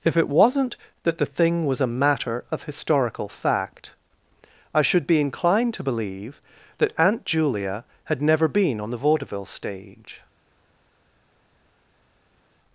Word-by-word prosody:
If 165 0 +1
it 165 - +3
wasn't 245 - +4 0.3
that 170 0 0
the 150 - +1
thing 170 +2 +1
was 135 -2 -1
a 130 - +2
matter 125 -1 0
of - - -4
historical 140 -7 -1
fact, 100 - -3 0.8
I 155 - +5
should 175 +4 +3
be 165 -4 +4
inclined 185 - +1
to - - -7
believe 110 -2 -5 0.4
that - - 0
Aunt 190 +8 +3
Julia 115 -10 -1 0.2
had 140 - -2
never 155 +1 +4
been 180 - +1
on 105 +3 -6
the 120 - -4
vaudeville 140 -8 0
stage. 95 0 -10
145 Hz, 130 wpm, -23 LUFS, 115-165 Hz, 0.8 s, I